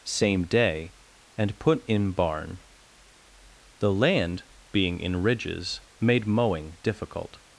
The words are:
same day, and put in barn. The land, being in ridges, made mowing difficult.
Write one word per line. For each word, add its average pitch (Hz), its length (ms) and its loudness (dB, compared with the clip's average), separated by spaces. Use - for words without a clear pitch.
same 98 440 2
day, 85 460 0
and 104 220 -2
put 156 280 2
in 104 240 2
barn. 82 500 -4
The 101 140 2
land, 98 500 0
being 90 280 2
in 87 220 -2
ridges, 87 600 -2
made 120 260 2
mowing 98 560 0
difficult. - 580 -6